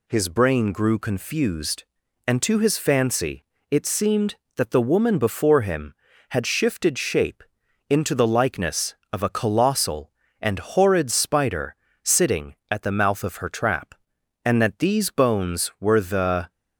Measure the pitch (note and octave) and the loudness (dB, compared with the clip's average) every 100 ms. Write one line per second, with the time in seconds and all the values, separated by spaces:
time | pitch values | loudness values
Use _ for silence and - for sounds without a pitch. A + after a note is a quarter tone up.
0 | _ A2+ F2+ E2 B2+ C3 G#2+ F#2+ A2 A2 | _ -4 -2 2 2 2 0 0 0 0
1 | - F#2+ - D#3 B2 D#2+ D2 - _ _ | -4 -8 -6 -4 -2 -4 -6 -8 _ _
2 | _ _ - B2 - G#3+ G#3+ - - C3+ | _ _ -4 -2 0 0 0 0 0 2
3 | C3 - D#2+ C#2 _ _ _ D3 - - | 0 -2 -4 -8 _ _ _ -2 -2 -2
4 | G#3+ G#3+ G#3 - _ - B2+ C3 A#2 F#3 | 0 0 -2 -6 _ -6 0 0 2 2
5 | A#3 F3+ A2+ - D3+ D3 G2+ D#2+ D2 _ | 2 2 0 2 4 4 2 -6 -8 _
6 | _ _ _ C3 A2+ - A3+ - F3+ C3+ | _ _ _ -4 -2 0 -2 0 -2 -2
7 | - D#3 E2 - - _ _ _ _ C#3+ | -2 -2 -2 -4 -20 _ _ _ _ 0
8 | D#3 C3 A#2 A2+ C3 - E2 - - - | 2 2 2 4 2 -2 -4 -4 -8 -10
9 | _ F#2+ G2 - A2+ G#2+ B2+ C#3 - D2+ | _ -6 -4 -2 0 2 2 2 -4 -6
10 | - _ _ _ A2 F2+ - - G3 F#3 | -10 _ _ _ -4 -4 -2 2 4 4
11 | C3+ - - D3 C3+ E2 C#2 - _ _ | 0 -4 0 0 0 -4 -8 -12 _ _
12 | - - F3 F2 C#2+ - _ G#2+ G#2 G2+ | -2 0 2 0 -4 -18 _ -6 -2 0
13 | G2+ G2+ - - F#2 - A2+ E2+ - - | 0 0 -6 -8 -10 -4 -2 -2 -8 -20
14 | _ _ _ _ A#2+ A#2 A2+ - F3+ G#3+ | _ _ _ _ 0 2 2 0 0 0
15 | G3+ - B2+ G#2+ F2+ E2+ - _ G2+ A2 | -2 2 2 2 -2 -4 -6 _ 2 2
16 | F#2 G2 F#2 F2+ E2+ _ _ | 2 -2 0 -2 -6 _ _